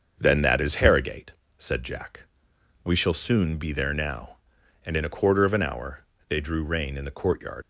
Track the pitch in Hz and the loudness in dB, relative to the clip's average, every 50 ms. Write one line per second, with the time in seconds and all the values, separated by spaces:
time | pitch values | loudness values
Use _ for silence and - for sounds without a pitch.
0 | _ _ _ - - 71 69 73 73 65 64 67 73 76 - - 131 113 90 73 | _ _ _ 2 4 4 4 4 4 2 2 2 0 -2 0 4 6 6 6 6
1 | 64 - - 67 - - - _ _ _ _ _ - - 67 60 62 - 62 - | 2 -4 -10 -12 -16 -20 -20 _ _ _ _ _ -6 -6 -6 -6 -6 -8 -10 -10
2 | - - - - - _ _ _ _ _ _ _ _ _ _ _ _ 87 90 87 | -12 -16 -20 -20 -20 _ _ _ _ _ _ _ _ _ _ _ _ 0 0 2
3 | - 92 82 - - - 120 107 90 80 80 78 76 80 71 71 67 71 73 76 | 2 0 0 0 0 2 2 2 2 0 -2 -4 -4 -4 -4 -4 -4 -2 -2 -4
4 | 76 73 65 57 52 - - _ _ _ _ _ _ _ _ _ _ 87 80 80 | -4 -4 -6 -8 -12 -16 -20 _ _ _ _ _ _ _ _ _ _ -4 -2 -2
5 | 78 - - - - 98 98 98 98 95 104 104 82 67 64 58 64 69 69 - | -2 -4 -4 2 4 4 6 6 4 4 4 0 0 -2 -4 -8 -10 -10 -12 -14
6 | _ _ _ _ _ _ 80 78 76 80 82 80 78 76 82 82 73 67 69 69 | _ _ _ _ _ _ -4 -4 -2 -2 -4 -4 -2 -2 -4 -4 -4 -4 -6 -8
7 | 69 69 - - - 95 - - - - - - - | -8 -10 -10 -2 0 0 0 0 -4 -12 -12 -12 -14